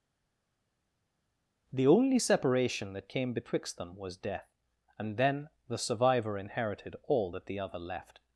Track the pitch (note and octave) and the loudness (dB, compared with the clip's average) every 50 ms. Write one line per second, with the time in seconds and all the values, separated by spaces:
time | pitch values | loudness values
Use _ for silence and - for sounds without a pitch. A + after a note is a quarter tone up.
0 | _ _ _ _ _ _ _ _ _ _ _ _ _ _ _ _ _ _ _ _ | _ _ _ _ _ _ _ _ _ _ _ _ _ _ _ _ _ _ _ _
1 | _ _ _ _ _ _ _ _ _ _ _ _ _ _ C3 B2+ C3 C3+ E3 A3+ | _ _ _ _ _ _ _ _ _ _ _ _ _ _ -2 4 8 8 8 8
2 | C4 C4+ C4 A#3+ - - G#3 F3 - C3+ B2+ B2+ B2+ A#2+ - - G#2+ G2 F#2+ G2 | 6 4 4 2 4 4 2 2 4 2 4 4 2 0 -2 -4 -8 -6 -8 -10
3 | - - - C3+ B2+ B2+ A#2 A2+ - - - D#3+ - - - - F2+ F2 F#2 G2+ | -10 -6 -4 -4 -4 -2 -4 -6 -4 -2 -4 -4 -2 -4 -10 -10 -10 -10 -10 -10
4 | G2 F#2 F2+ - - G#2+ F#2 F2 - _ _ _ _ _ _ _ _ _ _ - | -10 -10 -10 -8 -8 -6 -6 -6 -10 _ _ _ _ _ _ _ _ _ _ -8
5 | G#2+ A2 G#2+ G#2 B2+ C#3 C#3 C#3+ D3 D3+ _ _ _ - A#2 G#2+ - - A#2+ G#2 | -8 -6 -2 0 2 2 0 -2 -8 -14 _ _ _ -8 -6 -6 -4 -4 0 2
6 | B2 B2+ C3 B2 A2 A2 G#2 G2 F#2+ G2+ - B2+ A#2 G#2+ G2 - - F#2+ - - | 4 4 4 2 0 -2 -4 -6 -6 -6 -6 -4 -4 -4 -4 -6 -10 -14 -14 -14
7 | _ - D3 A#2+ G2+ F2 E2+ F#2 _ - G2 G2+ G2 F#2 - F2 E2+ F2 F#2 D#2+ | _ 0 0 0 0 -2 -6 -10 _ -8 -6 -6 -6 -6 -8 -10 -10 -8 -10 -10
8 | - - - - _ _ _ | -12 -16 -20 -20 _ _ _